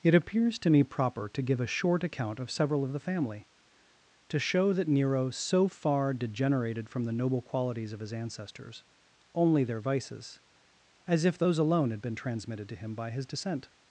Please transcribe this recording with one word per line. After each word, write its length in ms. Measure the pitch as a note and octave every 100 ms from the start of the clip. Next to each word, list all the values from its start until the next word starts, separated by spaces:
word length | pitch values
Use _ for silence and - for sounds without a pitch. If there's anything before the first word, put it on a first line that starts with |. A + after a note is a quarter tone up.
It 120 | E3+
appears 420 | E3 - A3 A#3 -
to 120 | F3
me 120 | D3
proper 460 | C#3 - B2+ A#2 G#2+
to 120 | -
give 180 | B2+ B2+
a 80 | B2
short 360 | - F3 F3
account 360 | F3 - A2 A2+
of 100 | B2+
several 340 | - D3 D3
of 80 | C3+
the 80 | C#3
family, 460 | - F#3 B2 G#2+ - _ _ _ _ _ _ _ _
to 100 | D3
show 340 | - F#3 G3
that 140 | F#3 E3
Nero 420 | C#3 C3+ C3+ C3
so 380 | - - F#3 F#3+
far 460 | - D#3 C#3 C#3
degenerated 760 | C3 A#2+ G#2+ C3+ C#3 A#2 A2+ A2
from 140 | B2+
the 80 | A#2
noble 300 | A2+ C3 C3
qualities 520 | - C3+ B2+ A2+ A2
of 60 | G#2+
his 140 | G#2+
ancestors, 680 | A2+ A#2 - G#2 - A#2 A2+ _ _ _ _ _
only 280 | F3 E3+ D#3
their 180 | A#2+ A2+
vices; 580 | A#2 C3+ - A2 - - _ _ _ _ _ _
as 180 | - E3+
if 140 | F3 -
those 220 | F3+ D#3+
alone 320 | D#3 E3+ C3
had 100 | A2
been 140 | B2
transmitted 520 | A2 B2+ A2+ A2+ A2 G#2
to 60 |
him 200 | G2+ A2
by 160 | A2 A#2
his 160 | B2 C3
descent. 420 | C3+ G3 D3 - _ _